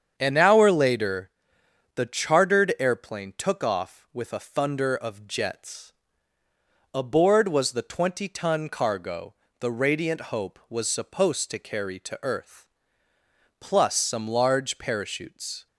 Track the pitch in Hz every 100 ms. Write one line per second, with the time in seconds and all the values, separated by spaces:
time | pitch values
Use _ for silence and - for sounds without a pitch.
0 | _ _ 135 143 180 220 208 170 135 120
1 | 104 95 95 _ _ _ _ _ _ -
2 | 123 - - 160 185 196 190 - 131 117
3 | - 107 98 - 190 190 123 95 92 -
4 | _ 123 117 104 - - 143 139 135 127
5 | 117 101 104 - 98 - - - - _
6 | _ _ _ _ _ _ _ _ _ 135
7 | 127 156 185 214 196 147 131 120 - -
8 | 180 180 196 - 170 156 156 - 120 98
9 | 87 87 92 _ _ _ 120 117 135 151
10 | 165 160 123 117 95 _ _ 117 110 -
11 | - - 190 135 - 110 - 110 98 92
12 | - - 131 107 - - _ _ _ _
13 | _ _ _ _ _ _ - 196 120 -
14 | - 113 110 117 127 131 135 - - 110
15 | 95 - - _ - - _